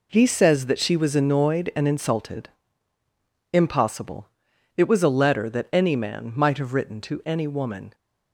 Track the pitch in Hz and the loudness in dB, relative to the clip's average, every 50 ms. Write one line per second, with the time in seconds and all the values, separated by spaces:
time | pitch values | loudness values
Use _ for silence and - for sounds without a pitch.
0 | _ _ - 214 247 247 - - 202 165 151 139 127 123 127 - - - 175 160 | _ _ 2 4 4 4 4 4 4 4 4 4 2 -2 -2 -2 0 0 0 0
1 | 160 147 139 147 139 143 143 143 147 151 160 170 175 - - 151 147 143 147 143 | 0 0 2 2 2 2 2 2 2 0 0 -2 -4 -4 -2 0 0 0 0 -2
2 | - - 117 107 - - - - - - _ _ _ _ _ _ _ _ _ _ | -2 -2 -2 -2 -4 -8 -12 -12 -14 -16 _ _ _ _ _ _ _ _ _ _
3 | _ _ _ _ _ _ _ _ _ _ - 175 170 151 - 143 113 107 - - | _ _ _ _ _ _ _ _ _ _ 2 2 2 2 2 0 0 0 -2 -10
4 | 110 - 87 - 107 _ _ _ _ _ _ _ _ _ _ - 175 170 226 196 | -12 -12 -14 -16 -16 _ _ _ _ _ _ _ _ _ _ 0 2 2 4 4
5 | 175 147 127 135 139 143 139 113 104 113 113 120 123 _ - 180 185 180 147 123 | 4 2 4 4 2 2 2 0 -4 -4 -4 -6 -6 _ 0 0 2 2 0 -2
6 | 110 104 107 107 117 117 113 139 147 147 139 147 139 120 127 135 120 - 110 107 | -4 -6 -8 -10 -12 -10 -2 0 0 0 0 -2 -6 -2 -2 -4 -4 -4 -10 -14
7 | - - 147 - - 156 160 165 156 147 143 143 135 120 101 95 - 110 _ _ | -8 -8 -10 -8 -6 -6 -4 -4 -4 -4 -4 -6 -6 -6 -8 -10 -12 -16 _ _
8 | _ _ _ _ _ _ | _ _ _ _ _ _